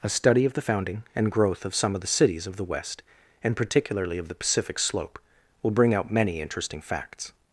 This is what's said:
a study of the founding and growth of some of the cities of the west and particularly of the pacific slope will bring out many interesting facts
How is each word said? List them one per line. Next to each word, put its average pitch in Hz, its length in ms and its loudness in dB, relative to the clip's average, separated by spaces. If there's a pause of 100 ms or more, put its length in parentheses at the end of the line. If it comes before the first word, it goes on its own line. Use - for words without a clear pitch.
a 110 60 -2
study 123 360 6
of 131 80 0
the 147 80 -2
founding 101 440 -2 (120)
and 110 160 2
growth 101 340 2
of 95 100 -6
some 101 200 0
of 95 60 -4
the 92 60 -10
cities 90 400 2
of 92 100 -10
the 101 60 -6
west 78 400 -8 (400)
and 117 140 0
particularly 101 600 0
of 85 120 -6
the - 60 -10
pacific - 440 -2
slope - 400 -4 (420)
will 110 100 0
bring 117 220 6
out 95 180 0
many 101 300 0
interesting 76 400 -8
facts - 520 -10 (200)